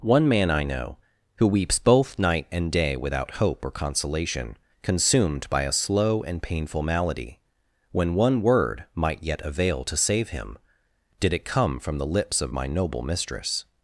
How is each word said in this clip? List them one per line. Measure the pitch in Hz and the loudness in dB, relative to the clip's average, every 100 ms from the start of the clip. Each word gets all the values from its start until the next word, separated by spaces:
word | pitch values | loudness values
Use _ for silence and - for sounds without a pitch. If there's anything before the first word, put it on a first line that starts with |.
One | 110 135 151 | 4 4 6
man | 110 92 | 4 4
I | 76 | 2
know, | 71 65 60 - _ _ _ | 0 -4 -6 -12 _ _ _
who | - | 2
weeps | 110 101 90 - | 4 4 2 2
both | - 127 135 - | 6 6 4 0
night | 92 82 - | 2 2 -2
and | 87 85 | -4 0
day | 85 76 65 | 2 0 -2
without | 69 69 65 - | -2 -4 -6 -2
hope | 101 67 | -2 -2
or | 67 | -8
consolation, | - 73 71 71 78 85 67 58 - _ _ | -6 -4 -4 -4 -4 -4 -6 -8 -12 _ _
consumed | - 90 - 135 90 71 - | -2 0 4 4 2 -2 -2
by | 69 | -2
a | 69 | 0
slow | - - 101 110 110 | -2 0 0 2 0
and | 78 87 | -4 -8
painful | - 82 78 78 | -4 -6 -4 -4
malady, | 76 82 87 65 58 - _ _ _ _ _ | -2 0 -2 -4 -10 -16 _ _ _ _ _
when | 90 87 | 0 0
one | 87 120 127 | 2 2 4
word | 104 127 62 50 - | 4 4 2 -4 -10
might | - 80 76 | -2 -2 -2
yet | 80 76 | -6 -6
avail | 80 73 90 69 | -6 -2 0 0
to | 65 76 | -4 -2
save | - 107 110 | 0 0 -2
him, | 67 50 - _ _ _ _ _ _ | -8 -10 -14 _ _ _ _ _ _
did | 95 | 0
it | 82 | 0
come | - 135 107 64 | -2 0 0 -2
from | - 73 | -4 -4
the | 69 | 0
lips | 95 - - | 0 0 -4
of | 67 | -2
my | 65 67 | -4 -2
noble | 78 90 60 | -2 -2 -2
mistress." | 62 87 - - - - - _ | -4 -4 -4 -8 -6 -6 -8 _